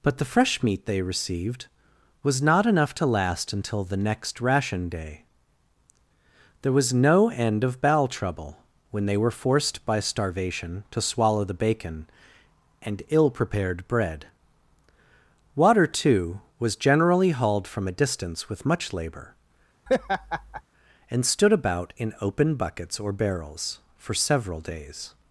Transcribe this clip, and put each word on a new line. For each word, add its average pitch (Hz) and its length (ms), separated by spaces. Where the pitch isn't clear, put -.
But 139 140
the 143 80
fresh - 380
meat 101 240
they 98 140
received 92 640
was 135 180
not 165 240
enough 175 300
to 170 100
last 95 460
until 101 320
the 95 140
next 107 420
ration 120 480
day. 80 360
There 135 100
was 127 220
no 165 360
end 113 340
of 127 160
bowel 147 280
trouble 78 540
when 104 160
they 101 120
were 113 120
forced - 540
by 107 160
starvation 92 920
to 113 120
swallow 110 420
the 95 100
bacon 85 520
and 104 280
ill 156 200
prepared 95 580
bread. 87 380
Water, 185 320
too, 95 540
was 117 180
generally 175 560
hauled 107 360
from 98 180
a 92 60
distance 92 560
with - 180
much 156 280
labor, 82 420
and 123 160
stood 208 260
about 90 440
in 110 240
open 147 340
buckets 85 460
or 104 120
barrels 90 680
for - 160
several 98 460
days. 78 540